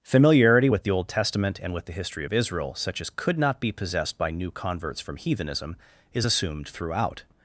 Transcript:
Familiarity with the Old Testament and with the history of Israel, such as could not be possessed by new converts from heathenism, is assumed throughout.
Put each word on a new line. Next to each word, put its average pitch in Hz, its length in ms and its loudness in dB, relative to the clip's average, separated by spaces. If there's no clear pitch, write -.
Familiarity 131 640 8
with 107 160 2
the 98 80 0
Old 92 160 0
Testament 101 560 -2
and 90 100 -6
with 87 120 -6
the 90 80 -12
history 82 320 -8
of 73 100 -6
Israel, 85 420 -2
such - 260 -6
as 82 100 -8
could - 260 -2
not 143 240 0
be 113 100 0
possessed 87 460 -4
by 82 140 -2
new 87 200 -4
converts 82 500 -6
from 71 160 -10
heathenism, 80 600 -4
is 117 120 -2
assumed 82 440 -2
throughout. 87 580 -4